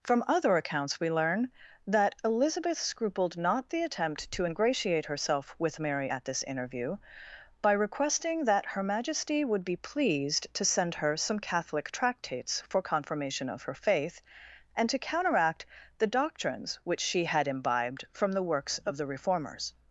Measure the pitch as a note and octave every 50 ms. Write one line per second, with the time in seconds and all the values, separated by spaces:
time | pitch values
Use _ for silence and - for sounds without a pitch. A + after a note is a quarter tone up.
0 | _ - A#3+ A#3+ - - D4+ F4+ E4 A#3+ F#3 D#3+ - - - D3 C#3+ C#3 - -
1 | E3+ E3 E3 D#3+ D#3+ D#3+ F3 G#3+ B3 B3+ _ - - - - - _ G3 G3 G#3+
2 | G3+ - - - - A3 A3+ A3+ C4+ D#4 D#4 F4+ D#4+ F4 D#4+ - - - - -
3 | A#3 G#3 - - F#3 E3+ E3+ E3+ E3+ F3 G3+ C4 - _ - E4 E4+ D#4+ - -
4 | E3 D#3+ D3+ - - - - - F3+ E3+ E3 - A3 A#3+ C4 - - G3+ E3+ D#3
5 | D3+ - D3 C#3 - - D3+ C#3 C#3 - - - E3 D#3 - - D#3 D3+ C#3+ C#3
6 | C3+ C3 C3+ B2+ _ - C3 - - - C3+ C3 B2+ B2+ C3 B2 A#2+ C#3 F#3+ -
7 | - - - - - - - - - - - _ - G#3 G#3 G3+ G#3 G#3 - -
8 | C#4+ D4 - - - E4 E4 E4 D4 A3+ G3+ G3+ - - - G3 G3 G3 G3+ A3
9 | A#3+ - G3+ - - - D4+ D4 D4 B3 G#3+ G3+ F3+ F#3 F3 - - - - C#4+
10 | C#4+ A3 D3+ C#3 C#3 C#3+ D3+ - - - _ - G3+ - - G3+ F3+ E3+ E3 -
11 | D#3 D3+ D3+ D#3+ - - G#3+ G#3 - - F#3 E3+ E3 - - D3+ - - - -
12 | B3+ B3 B3 _ - - - B2+ - - - - - - - F#3+ F3+ - E3 D3+
13 | D3 - D#3 D3 C#3+ C3+ - - C3+ B2+ G2+ - - - C3+ - - G#3+ G3 D3+
14 | C#3 E3+ - - _ - - - - - - - - _ _ - A#3 - - -
15 | - - D#4 E4 F4+ F4+ C#4 F#3+ E3 D#3+ D#3+ - - - - - - - _ _
16 | A3 G#3 A3+ B3+ C#4+ D#4+ _ - - D3+ B2+ G#2 - - - - _ F3 E3+ -
17 | - - - F3+ E3+ D#3+ D3 D#3 C#3+ D3 C3+ C3 B2+ C3 A#2+ B2 A#2+ B2 C3+ -
18 | - - _ - G#3 G3 F#3+ G3 F#3 E3+ D#3 C#3 - - - - - - C#3+ C#3
19 | D3 C3+ C#3 C3 - G3 F#3 E3+ C#3+ G2 - - - - _ _ _ _